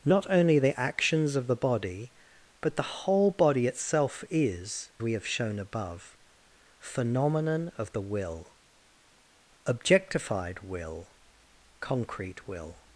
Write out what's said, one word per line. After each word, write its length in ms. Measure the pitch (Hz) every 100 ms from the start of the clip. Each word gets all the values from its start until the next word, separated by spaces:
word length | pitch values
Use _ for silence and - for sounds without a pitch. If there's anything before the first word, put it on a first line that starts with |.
Not 220 | 143 190 190
only 260 | 185 170 147
the 200 | 135 -
actions 560 | 131 - - 160 151
of 100 | 139
the 100 | 123
body, 560 | 120 135 117 98 92 120 - - - - _
but 160 | 156
the 300 | - - -
whole 240 | - 196 202
body 380 | 185 156 135 120
itself 560 | - - 156 139 - -
is, 580 | 160 131 87 98 - - -
we 100 | 117
have 140 | 110 -
shown 320 | - 113 104
above, 580 | 98 110 92 87 - - - _ _ _ _ _
phenomenon 920 | - - 120 123 147 156 156 160 165 -
of 160 | 107
the 80 | 110
will, 540 | 98 104 92 82 85 - _ _ _ _ _ _ _ _ _ _ -
objectified 960 | 117 - 185 190 156 - 101 87 90
will, 480 | 95 92 80 80 87 _ - _ _ _ - _
concrete 680 | - 131 110 - 95 - -
will. 300 | 90 80 87 -